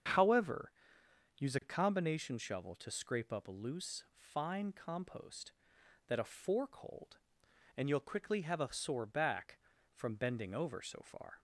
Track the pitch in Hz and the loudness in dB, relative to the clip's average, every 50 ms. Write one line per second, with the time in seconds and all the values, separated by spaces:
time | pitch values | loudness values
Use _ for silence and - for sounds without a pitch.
0 | _ - - 190 190 208 233 247 208 160 - - - - _ - - - - - | _ 6 8 8 10 10 8 6 6 2 -2 -4 -6 -10 _ -20 -20 -20 -20 -20
1 | - - - _ _ _ _ - 143 139 123 135 - - - - 180 208 196 190 | -20 -20 -20 _ _ _ _ -2 -2 0 0 0 -2 0 2 4 4 4 4 4
2 | 170 160 156 156 - - 127 113 - - 104 92 90 92 - - - - - - | 2 2 0 0 -2 -4 -4 -4 -2 -2 -4 -4 -4 -6 -10 -10 -8 -8 -6 -6
3 | - - 127 117 110 _ 120 101 - - 95 98 107 120 147 180 - - - - | -2 0 0 0 0 _ -4 -4 -4 -6 -8 -4 -4 -4 -4 -4 -6 -6 -8 -10
4 | - _ _ - - - - 147 147 165 185 196 208 202 185 - - - 165 180 | -12 _ _ -20 -20 -6 -4 -2 -2 0 -2 -2 -2 -4 -6 -6 -8 -6 -4 -4
5 | 185 - - - - - - - - - _ _ _ _ - - - - - _ | -6 -6 -10 -14 -12 -12 -12 -12 -14 -14 _ _ _ _ -20 -20 -20 -20 -20 _
6 | _ - 120 117 107 - - - - - 190 240 277 - - - - - - - | _ -2 0 0 0 -4 -6 -6 -2 0 2 2 0 -2 -8 -14 -12 -12 -12 -12
7 | - _ - - _ _ _ _ _ _ _ - - - - - 131 143 143 139 | -14 _ -20 -20 _ _ _ _ _ _ _ -20 -20 -12 -4 -2 2 2 2 2
8 | - - - 208 - - 214 208 160 160 175 156 143 123 - - - - 143 120 | 0 -2 -6 -6 -2 0 -2 -2 0 -2 0 0 0 -2 -2 -4 -2 -2 0 -2
9 | 113 104 - 147 160 147 107 92 - - - _ _ - _ _ _ _ _ - | -2 -2 0 2 2 2 2 -2 -6 -12 -20 _ _ -20 _ _ _ _ _ -4
10 | - 120 110 104 123 123 123 113 107 90 98 131 170 156 104 - - - - - | -2 -2 0 2 0 0 2 0 -2 -2 -2 -2 -2 -2 -4 -6 -8 -8 -12 -12
11 | - - - - - - - - | -14 -14 -14 -12 -12 -12 -14 -14